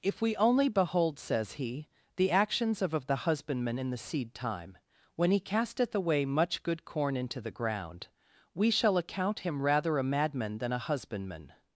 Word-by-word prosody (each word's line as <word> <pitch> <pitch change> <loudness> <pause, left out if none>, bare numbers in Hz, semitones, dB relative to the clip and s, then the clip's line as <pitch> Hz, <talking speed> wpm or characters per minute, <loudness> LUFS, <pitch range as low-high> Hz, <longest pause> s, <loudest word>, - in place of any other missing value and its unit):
"If 195 - -1
we 225 -1 +1
only 245 +6 +5
behold," 175 - +2
says 110 -3 -2
he, 130 +5 -5 0.3
"the 185 +1 +3
actions 215 +3 +2
of 175 -4 0
of 150 -5 -2
the 135 +2 -1
husbandman 140 -6 -1
in 130 -1 -3
the 125 - -5
seed 120 -1 -5
time, 100 -7 -7 0.4
when 175 +1 +3
he 200 +1 +5
casteth 225 +4 -1
away 165 -8 +2
much 160 +6 +1
good 165 -1 -3
corn 145 -3 -1
into 125 0 -4
the 115 -2 -7
ground, 100 -7 -5 0.5
we 210 +6 +3
shall 215 -3 +4
account 185 +4 -2
him 160 -7 -3
rather 150 +2 +3
a 130 0 0
madman 135 -7 -1
than 120 +2 -3
a 125 - -3
husbandman. 95 - -5
150 Hz, 185 wpm, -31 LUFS, 125-185 Hz, 0.5 s, only